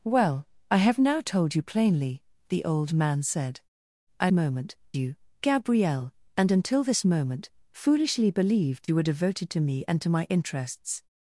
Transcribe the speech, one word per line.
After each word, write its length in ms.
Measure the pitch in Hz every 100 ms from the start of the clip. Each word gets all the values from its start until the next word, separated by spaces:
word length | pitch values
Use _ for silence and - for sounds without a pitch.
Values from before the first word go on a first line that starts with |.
"Well, 420 | 226 247 190 135 - - _
I 60 | 196
have 200 | 208 247
now 240 | 269 311
told 320 | - 196 160
you 80 | 160
plainly," 600 | - 220 220 156 135 131 _ _ _
the 160 | 185
old 260 | - 156 151
man 300 | 160 151 143
said. 400 | 143 170 131 139 _ _ _ _ _ _
"I 100 | 185
moment 460 | 180 156 131 131 - - 139
you, 220 | 131 143 - _
Gabrielle, 720 | 277 277 233 233 180 135 127 _ - -
and 140 | 190
until 340 | 190 - 269
this 220 | 269 226 190
moment 460 | 165 135 127 - - _
foolishly 600 | - 285 294 311 - 214
believed 580 | 190 190 220 143 131 -
you 60 |
were 160 | 160 160
devoted 400 | 151 180 190 -
to 100 | 165
me 240 | 147 135 -
and 140 | 165
to 100 | 170
my 140 | 165 165
interests. 720 | 185 - 139 127 - - - _ _